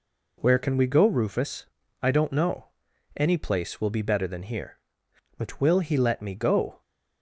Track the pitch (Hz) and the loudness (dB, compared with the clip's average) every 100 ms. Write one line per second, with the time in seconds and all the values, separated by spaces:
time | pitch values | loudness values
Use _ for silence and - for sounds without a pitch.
0 | _ _ _ _ 123 127 - 131 127 143 | _ _ _ _ 2 2 2 0 2 4
1 | 214 143 110 - 147 - - _ _ _ | 4 2 -2 -2 -6 -8 -18 _ _ _
2 | 127 139 156 139 139 - - _ _ _ | 0 0 0 0 -2 -4 -12 _ _ _
3 | _ - 151 175 - 95 85 - 107 110 | _ -2 0 0 0 -2 -2 -4 -2 -2
4 | 104 101 92 90 98 110 67 - _ _ | -2 -2 -2 -6 -6 -8 -8 -16 _ _
5 | _ _ _ _ 120 - 143 185 165 143 | _ _ _ _ -8 0 2 2 0 0
6 | 123 - 104 98 120 196 - - _ _ | 0 0 -6 -2 0 0 -2 -10 _ _
7 | _ _ | _ _